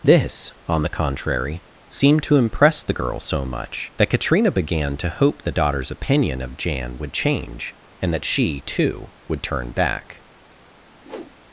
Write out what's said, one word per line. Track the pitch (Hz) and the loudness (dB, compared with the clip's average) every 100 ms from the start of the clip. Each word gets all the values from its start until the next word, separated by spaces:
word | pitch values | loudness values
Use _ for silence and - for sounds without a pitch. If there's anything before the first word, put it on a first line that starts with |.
This, | 135 165 80 - - - - | 6 4 4 2 2 0 -2
on | 80 | 0
the | 76 | 0
contrary, | - 73 67 - 64 67 82 - - - | 0 -2 -2 -2 -2 -2 -6 -12 -20 -4
seemed | - 139 156 | 4 4 4
to | - 143 | 4 2
impress | 117 - 151 - | 2 4 4 4
the | - | 0
girl | - 62 55 | -2 -4 -2
so | - 73 | -2 -2
much | 65 58 52 - - - | -2 -6 -8 -10 -12 -2
that | 104 | 0
Katrina | - - 180 226 | 2 2 4 4
began | 104 80 82 71 71 | 2 0 0 0 -2
to | 85 | -4
hope | - 143 - | 2 0 2
the | - | -4
daughter's | - 73 71 64 | 0 0 0 -4
opinion | - - 147 98 65 | -6 0 2 2 -2
of | 64 65 | -8 -6
Jan | 87 69 62 62 | -6 -4 -6 -8
would | 71 | -6
change | - 143 120 - 58 - - - - | -4 -2 -2 -6 -10 -12 -14 -20 -6
and | 90 | -2
that | 80 | -2
she, | - - 104 69 | -2 0 0 -2
too, | - - 156 - 53 - - | -6 -2 -2 -2 -14 -20 -6
would | 73 | -6
turn | - 69 60 | -4 -6 -4
back. | 58 80 50 - - - - - - - - - - - - - - - | -2 -2 -2 -10 -20 -20 -20 -20 -20 -20 -20 -20 -20 -18 -16 -16 -20 -20